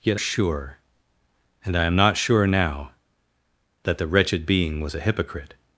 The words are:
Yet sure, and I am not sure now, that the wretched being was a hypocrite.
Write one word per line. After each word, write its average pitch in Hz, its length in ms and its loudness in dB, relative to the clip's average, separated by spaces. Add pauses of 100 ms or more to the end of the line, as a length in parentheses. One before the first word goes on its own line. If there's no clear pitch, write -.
Yet 104 140 0
sure, 76 600 -4 (840)
and 90 120 -2
I 85 80 2
am 85 120 2
not 101 200 4
sure 107 300 2
now, 82 460 0 (880)
that 87 160 -2
the 85 80 -4
wretched 87 400 0
being 82 340 0
was 73 140 -6
a 82 60 -6
hypocrite. 85 540 -4 (240)